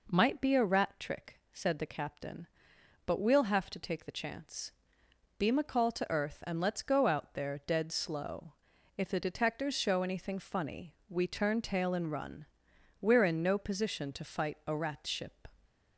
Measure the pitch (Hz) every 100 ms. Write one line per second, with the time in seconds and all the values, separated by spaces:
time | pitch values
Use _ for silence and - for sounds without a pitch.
0 | - 175 214 - 269 269 202 190 202 -
1 | - - - - _ - 185 151 156 -
2 | 147 - - - 170 _ _ - - _
3 | - 175 208 285 214 202 - 175 - 165
4 | - - 147 156 156 - - _ _ _
5 | _ _ _ _ 208 269 294 247 233 -
6 | - 156 147 - - 165 185 - - 269
7 | 233 147 - - 143 143 - 160 160 -
8 | - 147 143 82 160 _ _ _ _ -
9 | 185 185 185 - 226 - 277 262 - 185
10 | 185 185 - 190 - 196 156 80 165 _
11 | _ 175 180 - 208 226 - 190 180 180
12 | 165 143 139 151 156 _ _ _ _ _
13 | 196 240 185 160 175 202 - 190 214 -
14 | 143 - 165 - 156 - - 151 160 147
15 | - - - _ - _ _ _ _